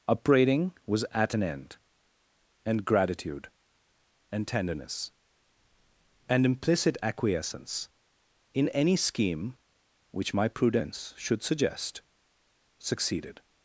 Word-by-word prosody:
Upbraiding 140 +5 +5
was 110 +3 +1
at 110 +1 +1
an 110 -3 +1
end; 70 -7 -6 0.9
and 110 -2 0
gratitude, 90 -7 0 0.8
and 105 0 -3
tenderness, 85 - -3 1.2
and 125 +1 +4
implicit 160 +6 +3
acquiescence - - -2 0.6
in 140 +3 +3
any 165 +6 +4
scheme 110 - 0 0.6
which - - -3
my 100 +2 +3
prudence 120 0 -1
should - - -2
suggest, - - -1 0.8
succeeded. - - -2
115 Hz, 90 wpm, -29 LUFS, 100-135 Hz, 1.2 s, Upbraiding